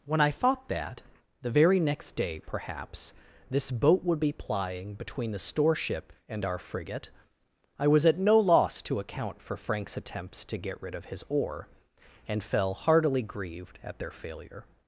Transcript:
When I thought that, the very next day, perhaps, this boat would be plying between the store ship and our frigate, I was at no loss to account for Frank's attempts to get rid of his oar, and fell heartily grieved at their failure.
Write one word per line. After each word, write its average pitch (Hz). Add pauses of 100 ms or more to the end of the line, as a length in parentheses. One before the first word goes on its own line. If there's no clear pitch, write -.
When 151
I 147
thought 262
that, 82 (380)
the 120
very 165
next 151
day, 85
perhaps, - (360)
this 131
boat 139
would 175
be 147
plying 95
between 113
the 101
store 156
ship - (140)
and 107
our 90
frigate, 110 (680)
I 147
was 151
at 165
no 208
loss 170
to 123
account 101
for -
Frank's 107
attempts -
to 110
get 92
rid 87
of 90
his -
oar, 92 (600)
and 107
fell 98
heartily 151
grieved 92
at -
their 82
failure. 80 (220)